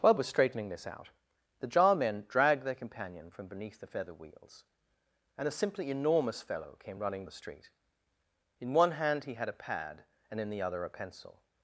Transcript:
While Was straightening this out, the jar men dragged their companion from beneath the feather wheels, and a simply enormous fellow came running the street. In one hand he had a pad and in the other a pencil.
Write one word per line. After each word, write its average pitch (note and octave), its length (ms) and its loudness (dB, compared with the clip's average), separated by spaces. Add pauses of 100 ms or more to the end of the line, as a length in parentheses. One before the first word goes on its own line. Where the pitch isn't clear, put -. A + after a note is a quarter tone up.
While A3 160 8
Was C3 100 0
straightening A#2 420 2
this F2 160 -10
out, - 240 -12 (500)
the C3 60 -6
jar F#3 300 6
men G#2+ 320 0
dragged C3+ 360 4
their C3 120 -4
companion F2+ 560 -10
from F#2+ 160 -12
beneath G2 320 -10
the F#2+ 80 -14
feather F2 260 -6
wheels, - 500 -20 (720)
and C#3+ 120 -4
a C#3 40 -2
simply G3 380 -4
enormous C#3 500 2
fellow D#2+ 380 -8
came G2 220 -12
running G2 280 -4
the E2+ 60 -14
street. - 380 -14 (920)
In B2 100 -6
one E3+ 200 6
hand D3 340 -2
he C3+ 80 -8
had A2+ 160 -4
a - 40 -10
pad D#2 520 -8 (240)
and A2 100 -6
in G#2+ 80 -4
the G#2 140 -6
other F2+ 240 -4
a E2 40 -10
pencil. F2+ 520 -14 (220)